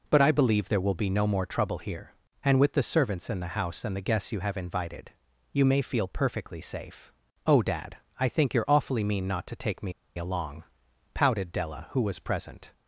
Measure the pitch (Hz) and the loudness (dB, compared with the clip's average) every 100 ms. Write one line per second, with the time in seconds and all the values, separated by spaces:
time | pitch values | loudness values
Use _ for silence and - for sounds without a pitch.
0 | _ 147 143 139 127 107 98 101 95 90 | _ 4 6 6 4 4 2 0 2 0
1 | 101 98 104 98 92 - 101 87 - 82 | 0 2 2 0 -2 -2 -2 -2 -6 -8
2 | 110 _ _ _ 139 135 139 - - 165 | -10 _ _ _ 2 4 4 2 2 2
3 | 117 92 - 98 87 107 90 - 113 98 | 2 -2 -4 -4 -4 -4 -4 -4 -4 -4
4 | 92 110 - 101 101 95 90 92 87 - | 0 0 0 -4 -4 -4 -6 -6 -6 -10
5 | - _ _ _ _ 135 135 135 135 120 | -14 _ _ _ _ 0 2 2 0 -2
6 | 95 - 131 113 - 85 - 87 80 - | -2 0 -2 -2 -8 -8 -6 -8 -10 -16
7 | - _ _ _ - 139 101 82 - - | -20 _ _ _ 4 4 4 -2 -6 -16
8 | _ - 131 - 143 127 107 143 - 123 | _ -4 -2 2 2 2 4 2 2 -2
9 | 104 101 95 90 - - 110 - 98 - | 0 0 -2 -4 -6 -6 -4 -4 -6 -8
10 | _ 85 87 92 76 73 - _ _ _ | _ -8 -4 -4 -4 -10 -16 _ _ _
11 | _ - 139 104 90 95 82 76 - 135 | _ 0 2 2 -4 -4 -4 -6 -4 -2
12 | 104 92 - 90 - 64 - _ | -2 -4 -4 -4 -4 -14 -20 _